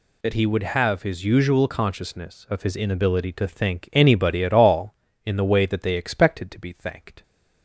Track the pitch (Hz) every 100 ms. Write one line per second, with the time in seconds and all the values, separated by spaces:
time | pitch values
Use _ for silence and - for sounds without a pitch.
0 | _ _ 113 104 107 110 101 135 120 95
1 | 101 87 98 127 139 135 135 - 104 -
2 | 92 - 87 - - 101 101 92 104 92
3 | 95 92 92 - 98 - 101 90 - 143
4 | 147 107 90 87 90 107 110 82 104 _
5 | _ _ - 98 98 101 98 95 95 90
6 | - - 165 - 92 - 90 - 90 85
7 | - - _ _ _ _